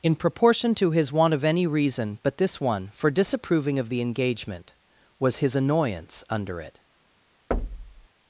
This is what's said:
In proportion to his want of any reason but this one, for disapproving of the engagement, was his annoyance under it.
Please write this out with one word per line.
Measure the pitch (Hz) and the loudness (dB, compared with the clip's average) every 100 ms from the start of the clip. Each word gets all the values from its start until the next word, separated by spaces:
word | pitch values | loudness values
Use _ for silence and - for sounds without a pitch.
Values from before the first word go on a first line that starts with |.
In | 165 | 2
proportion | 156 170 - 233 233 240 | 2 0 4 4 4 0
to | 220 185 | 2 2
his | 160 139 | 2 2
want | 151 165 | 2 4
of | 151 | 4
any | 151 170 175 | 2 2 0
reason | 151 143 123 107 104 | 2 0 0 -6 -2
but | 143 - | -4 0
this | 185 - | -2 0
one, | 135 101 95 | -2 -2 -6
for | - 151 | -2 0
disapproving | 143 196 254 - 165 143 139 | 0 -2 -4 0 0 0 -2
of | 117 | -2
the | 123 | -2
engagement, | 120 117 127 113 - 90 - _ _ _ _ _ | -2 0 -2 -2 -8 -12 -14 _ _ _ _ _
was | 131 - | -2 0
his | 139 | 0
annoyance | 135 135 156 139 87 85 - - | 2 2 2 0 -4 -10 -20 -6
under | 110 98 87 | -6 -4 -8
it. | 78 _ _ _ _ _ _ _ _ - - - - - - _ | -12 _ _ _ _ _ _ _ _ -4 -4 -12 -18 -20 -20 _